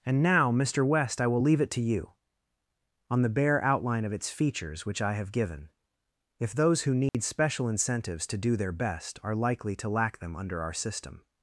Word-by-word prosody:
"And 135 +3 +2
now, 170 -7 +6
Mister 135 +3 +2
West, 140 -4 +2
I 120 - +3
will 120 +1 +2
leave 155 +3 +5
it - - +1
to 125 - -2
you, 115 -3 -2 1.0
on 125 0 +3
the 120 -3 +1
bare 145 +1 +4
outline 120 -4 +1
of 105 - -4
its 105 - -4
features 85 - -3
which 105 +2 -4
I 100 0 0
have 105 -1 -6
given, 80 -11 -3 0.7
if 115 -3 -3
those 160 +1 +4
who 135 -3 +1
need 130 -3 0
special 140 0 0
incentives 105 -6 -1
to 110 - -4
do 120 +3 +1
their 100 -4 -3
best 85 - -5
are 110 +2 -3
likely 110 -3 -1
to 110 - -5
lack 110 +1 0
them 85 -2 -10
under 95 -2 -6
our 80 0 -5
system. - - -6
120 Hz, 205 wpm, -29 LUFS, 105-135 Hz, 1.0 s, now